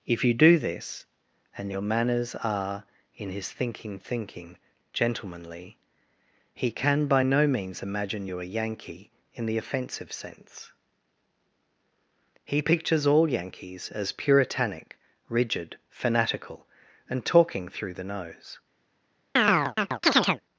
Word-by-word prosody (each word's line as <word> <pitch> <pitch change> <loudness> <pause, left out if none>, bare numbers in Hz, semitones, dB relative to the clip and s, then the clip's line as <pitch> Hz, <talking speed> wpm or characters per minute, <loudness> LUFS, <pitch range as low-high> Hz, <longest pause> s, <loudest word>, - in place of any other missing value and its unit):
If 120 - 0
you 120 -1 +5
do 160 +8 +9
this, - - -6 0.5
and 100 0 -6
your 95 0 -4
manners 120 +3 0
are, 100 -2 -3 0.3
in 100 - -8
his 95 0 -6
thinking 110 -5 -6
thinking, 90 -8 -8 0.4
gentlemanly, 90 -7 -4 0.8
he 125 - -1
can 145 +5 +1
by 135 -2 +4
no 135 +3 +4
means 100 -10 -2
imagine 100 0 -4
you 95 -2 -6
a - - -6
Yankee 110 +4 -6 0.2
in 115 - -5
the 110 0 -1
offensive 130 +3 -5
sense. - - -12 1.7
He 145 +1 0
pictures 160 -1 +2
all 155 +3 +6
Yankees 90 - -6
as 100 -2 -3
puritanic, 140 -2 +1 0.3
rigid, 115 -8 -1
fanatical, 115 -1 -1 0.4
and 130 0 -4
talking 165 - +4
through 90 0 -7
the 95 - -9
nose. 95 -4 -10
110 Hz, 115 wpm, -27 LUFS, 95-130 Hz, 1.7 s, do